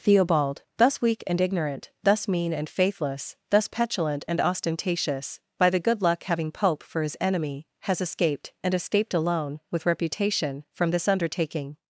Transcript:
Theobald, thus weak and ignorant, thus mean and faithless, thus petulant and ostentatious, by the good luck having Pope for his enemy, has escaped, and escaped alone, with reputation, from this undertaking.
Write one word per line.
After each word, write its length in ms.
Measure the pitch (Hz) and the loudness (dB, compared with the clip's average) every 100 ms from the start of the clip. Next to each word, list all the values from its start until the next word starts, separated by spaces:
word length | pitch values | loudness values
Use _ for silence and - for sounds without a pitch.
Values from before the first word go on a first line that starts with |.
Theobald, 600 | - 202 175 160 143 143 _ - | 6 4 6 2 2 -4 _ 2
thus 200 | 247 - | 2 4
weak 240 | 233 226 - | 0 0 -2
and 120 | 180 | 0
ignorant, 520 | 185 185 151 139 - _ | 0 0 -2 -6 -12 _
thus 260 | 196 208 - | 2 2 0
mean 260 | 180 170 | -2 -2
and 140 | 151 156 | -2 -4
faithless, 680 | - 190 - 143 139 - - _ | 0 0 0 -4 -4 -10 -16 _
thus 160 | 208 - | 2 2
petulant 580 | - 233 - 156 147 | -4 -2 0 -2 -2
and 140 | - 170 | -2 0
ostentatious, 1000 | 175 185 170 160 185 175 - 135 - - _ _ | 0 0 -4 -4 -2 -2 -2 -4 -8 -16 _ _
by 120 | 180 | 2
the 120 | 180 | 2
good 200 | 196 220 | 0 2
luck 220 | 185 170 | 2 0
having 300 | - 170 156 | -2 -2 -2
Pope 300 | - 190 151 | 0 0 0
for 200 | - 165 | -4 -4
his 140 | 151 - | -4 -2
enemy, 480 | 190 185 151 139 - _ | -2 0 -2 -6 -12 _
has 180 | - 185 | -4 -2
escaped, 540 | 180 - 165 143 - _ | -2 0 0 0 -8 _
and 100 | 180 | -2
escaped 400 | 185 - 202 220 | -2 0 0 2
alone, 460 | 175 165 170 147 151 _ | 0 0 0 -2 -8 _
with 140 | 170 | -2
reputation, 760 | 180 165 165 - 208 - 147 139 - | 0 0 -2 -2 -2 0 -4 -6 -12
from 180 | - 170 | -2 0
this 180 | 175 - | 0 0
undertaking. 680 | 190 165 - 160 156 139 151 _ | 0 -2 -2 -4 -4 -8 -12 _